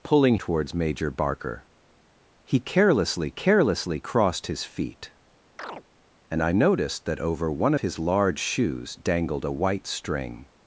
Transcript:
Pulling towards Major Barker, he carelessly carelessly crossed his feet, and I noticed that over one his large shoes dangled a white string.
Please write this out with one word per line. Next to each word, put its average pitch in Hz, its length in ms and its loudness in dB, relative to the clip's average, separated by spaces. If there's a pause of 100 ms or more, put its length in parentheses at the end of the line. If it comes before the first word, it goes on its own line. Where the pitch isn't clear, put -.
Pulling 135 320 6
towards 80 380 -2
Major 78 380 -2
Barker, 67 560 -4 (760)
he - 160 0
carelessly 110 720 2
carelessly 107 720 2
crossed - 480 0
his - 160 -6
feet, - 480 -8 (1200)
and 80 120 0
I 85 100 2
noticed 113 520 2
that 82 140 -4
over 80 320 -2
one 101 280 2
his 90 200 -4
large 90 400 0
shoes 67 560 -4
dangled 82 500 -2
a 71 60 -2
white 95 360 -2
string. 65 600 -8 (200)